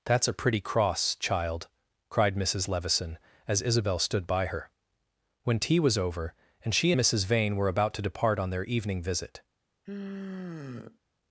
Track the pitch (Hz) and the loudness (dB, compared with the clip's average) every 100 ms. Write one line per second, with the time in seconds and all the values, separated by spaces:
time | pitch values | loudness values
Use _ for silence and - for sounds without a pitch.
0 | - 123 - - 131 107 - 117 101 87 | 2 2 2 0 0 0 0 2 2 2
1 | - - - 92 85 85 - _ _ _ | -2 -2 -2 0 0 -4 -8 _ _ _
2 | _ - 104 98 92 101 95 90 85 - | _ 2 2 2 -2 -2 -2 -2 0 -2
3 | 85 80 _ _ - 101 - 117 101 90 | -2 -10 _ _ -2 0 2 2 2 0
4 | - 104 85 92 92 78 - _ _ _ | 0 -2 0 0 0 -4 -10 _ _ _
5 | _ _ _ _ - 113 - 170 147 107 | _ _ _ _ 0 0 2 4 4 2
6 | 92 85 82 _ _ _ 113 - 170 160 | 0 -2 -8 _ _ _ -2 2 2 2
7 | 117 110 92 117 107 101 98 92 107 - | 2 0 2 2 2 2 2 2 0 0
8 | 98 - 113 101 92 92 95 120 104 92 | -6 0 0 2 0 -2 -2 -2 0 -2
9 | 87 90 - - _ _ _ _ - 202 | -2 -4 -6 -14 _ _ _ _ -12 -10
10 | 196 196 196 185 180 160 139 120 - _ | -8 -10 -10 -10 -10 -10 -10 -10 -12 _
11 | _ _ _ | _ _ _